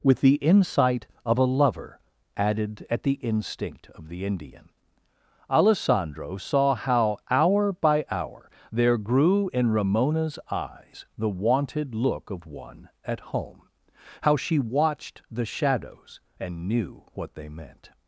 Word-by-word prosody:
With 135 Hz, -2 st, +5 dB
the 135 Hz, 0 st, +7 dB
insight 145 Hz, -, +4 dB, 0.2 s
of 115 Hz, +1 st, +2 dB
a 130 Hz, -, +5 dB
lover 130 Hz, -, +1 dB, 0.4 s
added 105 Hz, +1 st, -2 dB
at 120 Hz, -, -2 dB
the 140 Hz, 0 st, 0 dB
instinct 110 Hz, -4 st, -4 dB
of 80 Hz, -, -17 dB
the 90 Hz, +4 st, -7 dB
Indian, 85 Hz, -9 st, -7 dB, 0.8 s
Alessandro 95 Hz, -, +2 dB
saw 140 Hz, +7 st, +2 dB
how, 115 Hz, -3 st, +1 dB
hour 195 Hz, +10 st, +4 dB
by 155 Hz, -4 st, +2 dB
hour, -, -, -6 dB, 0.2 s
there 120 Hz, +1 st, +3 dB
grew 150 Hz, -, +3 dB
in 125 Hz, -2 st, +2 dB
Ramona's 125 Hz, +10 st, +1 dB
eyes -, -, -7 dB
the 110 Hz, 0 st, -1 dB
wonted 130 Hz, +7 st, -1 dB
look 115 Hz, -1 st, -2 dB
of 85 Hz, -3 st, -8 dB
one 75 Hz, -, -15 dB
at -, -, -4 dB
home; -, -, -7 dB, 0.6 s
how 150 Hz, 0 st, +4 dB
she 155 Hz, +3 st, 0 dB
watched 145 Hz, +5 st, -1 dB
the 120 Hz, +1 st, -3 dB
shadows, -, -, -3 dB, 0.2 s
and 90 Hz, 0 st, -7 dB
knew 115 Hz, -4 st, -3 dB
what -, -, -9 dB
they 75 Hz, 0 st, -11 dB
meant. 75 Hz, -2 st, -16 dB
120 Hz, 135 wpm, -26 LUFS, 105-145 Hz, 0.8 s, the